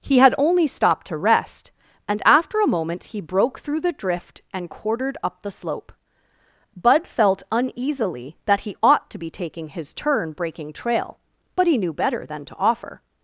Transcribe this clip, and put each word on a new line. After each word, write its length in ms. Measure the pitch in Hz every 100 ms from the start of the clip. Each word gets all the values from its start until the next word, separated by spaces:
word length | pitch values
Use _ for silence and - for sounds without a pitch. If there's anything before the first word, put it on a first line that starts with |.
He 160 | - 262
had 180 | 254 -
only 280 | 302 359 311
stopped 420 | - 190 160 -
to 100 | 160
rest, 540 | 190 220 - - - _ _ _ -
and 140 | 208
after 360 | - 277 - 427
a 80 | 392
moment 360 | 175 160 175
he 160 | - 214
broke 400 | 160 185 240 -
through 220 | - 302
the 100 | 349
drift 480 | 302 190 175 - - _
and 180 | 185 175
quartered 480 | - 214 220 269 247
up 200 | 180 _
the 100 | 202
slope. 400 | - 170 147 - _ _ _ _ _ _ _ _ 180
Bud 300 | 233 294 339
felt 360 | - 208 190 -
uneasily 880 | 226 254 - 262 285 185 123 123 - -
that 160 | 202
he 160 | 214 -
ought 280 | 233 285 _
to 80 | 180
be 120 | 165
taking 380 | - 175 - 156
his 240 | 175 147
turn 400 | - 302 262 160
breaking 400 | 151 170 160 151
trail, 480 | - 233 233 - - _ _ _
but 140 | - 359
he 100 | 262
knew 160 | 180
better 320 | 151 214 254 131
than 200 | 151 139
to 100 | -
offer. 460 | 202 233 - - _ _